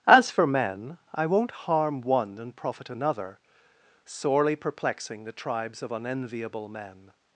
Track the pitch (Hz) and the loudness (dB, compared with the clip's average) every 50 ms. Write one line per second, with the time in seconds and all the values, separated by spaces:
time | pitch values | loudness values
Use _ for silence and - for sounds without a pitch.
0 | _ - 233 262 240 - - - 175 143 135 139 117 98 95 98 107 131 170 - | _ 10 10 10 8 4 2 2 2 4 4 2 0 0 -2 -6 -10 -14 -14 -16
1 | _ _ - 156 160 160 185 202 233 240 - - - - 165 156 156 151 147 131 | _ _ -4 -2 0 2 2 2 2 0 -6 -12 -2 0 0 2 2 0 -2 -4
2 | 120 127 131 127 110 101 98 107 117 120 - - - 131 120 - - - 123 113 | 0 2 2 2 2 -2 -8 -12 -12 -12 -12 -8 -8 -8 -8 -8 -14 -14 -8 -2
3 | 139 156 139 107 95 95 98 _ _ _ _ _ _ _ _ _ _ _ _ _ | -2 -2 -2 -2 -6 -10 -12 _ _ _ _ _ _ _ _ _ _ _ _ _
4 | _ - - - - 147 135 143 147 151 151 151 - 160 - - - 135 113 - | _ -18 -14 -4 -2 2 2 4 4 2 0 -2 -6 -8 -8 -2 -4 -4 -4 -4
5 | - - 120 107 110 110 110 - - 143 120 113 113 113 110 - 139 113 117 110 | -10 -12 -12 -12 -12 -14 -14 -10 -8 -6 -4 -4 -6 -8 -10 -10 -10 -8 -8 -6
6 | 117 123 131 135 127 113 117 113 113 110 - 113 107 104 107 110 104 95 95 95 | -6 -6 -6 -6 -6 -6 -8 -8 -8 -8 -8 -10 -10 -10 -12 -14 -14 -14 -18 -20
7 | 95 95 _ _ _ _ _ | -20 -20 _ _ _ _ _